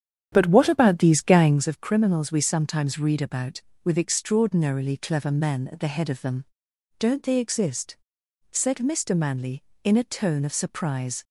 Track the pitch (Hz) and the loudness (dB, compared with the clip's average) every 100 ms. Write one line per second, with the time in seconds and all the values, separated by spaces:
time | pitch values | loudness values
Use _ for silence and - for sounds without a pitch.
0 | _ _ _ 196 180 202 311 302 233 175 | _ _ _ 2 6 4 4 4 4 6
1 | 170 156 - 180 156 143 160 147 - 214 | 4 4 6 6 6 4 0 -6 -2 0
2 | 214 165 151 156 - 165 151 156 143 139 | 2 0 -2 -2 -2 -2 -2 -2 -4 -2
3 | 151 151 143 131 123 - _ _ 180 165 | -2 -2 -4 -6 -8 -10 _ _ -2 -2
4 | 165 - - 214 226 180 147 135 135 139 | -2 -4 0 0 2 2 0 -2 -4 -6
5 | - 156 147 143 151 135 131 - 156 143 | -4 -4 0 -2 0 -2 -6 -6 -6 -4
6 | 156 131 135 127 - _ _ _ _ _ | -4 -4 -4 -6 -10 _ _ _ _ _
7 | 226 277 - 254 240 - 175 123 - - | -2 -2 -2 -2 -2 -2 -2 -4 -12 -18
8 | _ _ _ _ _ - 254 262 247 320 | _ _ _ _ _ -4 -4 -2 -2 -4
9 | - 175 147 131 127 135 _ _ 202 220 | -2 -2 -2 -4 -6 -10 _ _ 2 2
10 | 247 - 196 147 143 - 170 - 165 131 | 0 -4 -2 -2 -2 -4 -8 -6 -4 -4
11 | 127 123 _ | -6 -10 _